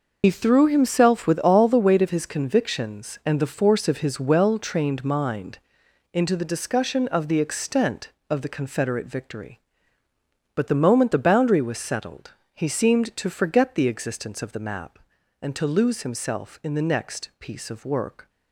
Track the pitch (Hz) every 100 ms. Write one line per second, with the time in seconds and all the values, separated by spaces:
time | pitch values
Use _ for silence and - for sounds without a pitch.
0 | _ _ 196 - 226 254 302 294 254 -
1 | 240 233 - 160 175 190 226 247 196 190
2 | 185 170 - 156 135 220 233 - 110 104
3 | - - - 151 151 - 202 214 - 139
4 | 147 127 135 160 202 220 - 170 147 135
5 | 135 143 139 107 92 - _ _ _ _
6 | _ 175 175 180 170 165 - 247 262 262
7 | 254 165 151 160 151 - - 269 180 101
8 | - _ _ 170 139 - 139 - 127 123
9 | 123 131 - 113 87 123 _ _ _ _
10 | _ _ _ _ _ - 139 143 165 254
11 | 247 147 170 214 254 180 117 117 - 117
12 | 87 71 - _ _ _ 156 - 226 233
13 | 233 - 185 - 175 240 254 - 127 110
14 | 120 - 113 101 110 110 107 98 82 _
15 | _ _ _ _ 139 135 147 165 240 226
16 | 131 117 - 107 - - 151 147 160 139
17 | - - - _ - 113 - 113 131 139
18 | - - _ _ _